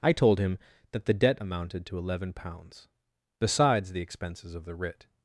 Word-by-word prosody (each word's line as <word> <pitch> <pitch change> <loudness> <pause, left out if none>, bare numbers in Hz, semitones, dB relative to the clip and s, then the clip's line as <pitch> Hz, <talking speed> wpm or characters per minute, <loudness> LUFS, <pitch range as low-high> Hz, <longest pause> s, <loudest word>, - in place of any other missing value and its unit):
I 165 +3 +7
told 115 -10 +6
him 95 -2 0 0.3
that - - -6
the 110 - +4
debt 125 +6 +4
amounted 90 -2 -7
to 90 - -7
eleven 90 +1 -5
pounds, 85 -2 -14 0.5
besides 115 -4 +4
the 90 - -4
expenses 85 0 -10
of 85 -1 -10
the 85 0 -11
writ. 90 0 -8
90 Hz, 185 wpm, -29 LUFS, 85-105 Hz, 0.5 s, I